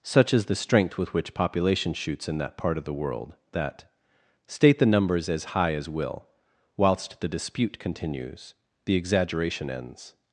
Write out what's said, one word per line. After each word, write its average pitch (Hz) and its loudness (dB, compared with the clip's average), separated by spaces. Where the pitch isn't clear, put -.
Such - 4
is 110 2
the 98 -2
strength 98 2
with 92 -4
which 82 -2
population 90 0
shoots - -6
in 78 -4
that - -6
part 82 -2
of 76 -8
the 76 -6
world, 67 -6
that, 76 -6
state 147 6
the 135 6
numbers 92 2
as 80 -4
high 85 0
as 73 -6
will, 78 -6
whilst 95 0
the 90 -4
dispute 101 -4
continues, 73 -8
the 98 2
exaggeration 87 -2
ends. 62 -12